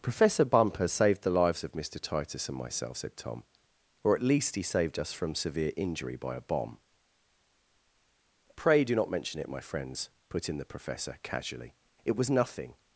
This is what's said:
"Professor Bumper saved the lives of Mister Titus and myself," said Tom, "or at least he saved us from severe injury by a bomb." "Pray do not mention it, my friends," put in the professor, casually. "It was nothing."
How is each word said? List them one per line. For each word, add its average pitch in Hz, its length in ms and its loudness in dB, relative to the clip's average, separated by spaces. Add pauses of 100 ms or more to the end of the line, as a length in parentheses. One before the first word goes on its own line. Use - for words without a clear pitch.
"Professor 185 420 4
Bumper 110 440 4
saved 104 340 4
the - 80 0
lives 87 340 4
of 80 120 -8
Mister - 240 -6
Titus - 500 -4
and 69 80 -6
myself," 62 400 -6
said - 220 -10
Tom, 58 260 -8 (640)
"or 104 100 6
at 113 80 0
least 131 320 2
he 101 80 -4
saved 85 340 0
us 78 160 -4
from 80 220 -4
severe 78 420 -2
injury 80 380 -4
by 64 220 -6
a 64 40 -8
bomb." 58 380 -4 (1800)
"Pray 151 300 6
do 120 100 0
not 101 160 2
mention 82 300 -4
it, 69 80 -6
my 67 120 -8
friends," 65 500 -8 (180)
put - 200 -4
in 76 100 -4
the 67 60 -6
professor, - 600 -10
casually. 60 500 -8 (300)
"It 113 120 0
was 123 140 0
nothing." 123 460 0 (200)